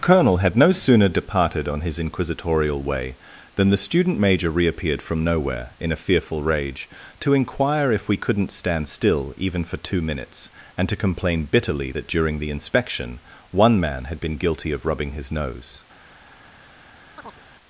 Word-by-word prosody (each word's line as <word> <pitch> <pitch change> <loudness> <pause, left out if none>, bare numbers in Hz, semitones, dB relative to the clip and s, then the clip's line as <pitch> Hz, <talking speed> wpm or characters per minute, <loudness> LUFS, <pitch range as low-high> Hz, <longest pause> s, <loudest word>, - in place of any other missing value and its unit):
Colonel 180 - +6
had 95 +3 +1
no 145 +8 +8
sooner 125 - +6
departed 90 - 0
on 75 0 -3
his 85 -1 -4
inquisitorial 80 -2 -2
way 65 -2 -5 0.4
than 100 0 +3
the 100 - +4
student 180 - +2
major 95 -4 +3
reappeared 85 0 0
from 80 -1 -3
nowhere, 70 -8 -2
in - - -3
a - - -4
fearful 80 -2 0
rage, 75 -4 -2 0.3
to 140 - +3
inquire 140 +1 +1
if 105 -1 -2
we 105 - +2
couldn't 100 -1 -1
stand 80 -4 -1
still - - +1
even 90 -2 -3
for 90 +3 -8
two 95 -3 -2
minutes, 75 -6 -3 0.3
and - - -1
to - - +2
complain 85 -3 -1
bitterly 70 -1 0
that 65 - -7
during 80 -2 0
the 75 0 -5
inspection - - -1 0.3
one 105 +1 +5
man 70 -6 -3
had - - -9
been 80 -2 -4
guilty - - -2
of - - -5
rubbing 70 -1 -3
his 70 -1 -5
nose. 65 -6 -5
80 Hz, 165 wpm, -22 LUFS, 75-100 Hz, 0.4 s, no